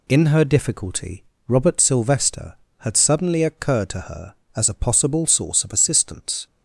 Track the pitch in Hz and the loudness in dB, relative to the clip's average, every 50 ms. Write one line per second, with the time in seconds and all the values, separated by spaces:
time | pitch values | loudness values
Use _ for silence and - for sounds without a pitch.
0 | _ - 127 143 165 151 147 160 156 139 147 135 - - 107 - 107 92 - - | _ 2 2 4 4 4 4 4 4 4 2 2 2 -2 -6 -6 -8 -8 -8 -8
1 | - 87 87 - _ _ _ _ _ - 117 131 135 175 - - - - 135 123 | -10 -10 -14 -14 _ _ _ _ _ 0 0 2 2 2 2 2 0 2 2 0
2 | 110 117 143 - - - - - - 85 - _ _ _ _ _ - 117 101 - | 2 2 0 0 0 -4 -4 -6 -14 -16 -16 _ _ _ _ _ -8 -2 0 2
3 | - - 151 160 180 180 170 160 160 156 _ _ - 147 135 113 98 - - 95 | 4 4 4 2 0 -2 0 0 0 -2 _ _ -2 0 0 0 0 -4 -8 -12
4 | - - - 82 85 98 _ _ _ _ _ - 117 - 101 _ - 123 113 - | -10 -12 -14 -14 -14 -18 _ _ _ _ _ -2 -2 -2 0 _ -2 0 0 0
5 | - 139 143 160 165 - - - 101 80 85 - - 95 - 98 - - 160 - | 0 0 0 -2 0 0 0 0 -2 -2 -4 -4 -4 -2 0 0 2 2 2 0
6 | - - - - _ - - - - _ _ _ | -2 -2 -8 -14 _ -10 -10 -10 -10 _ _ _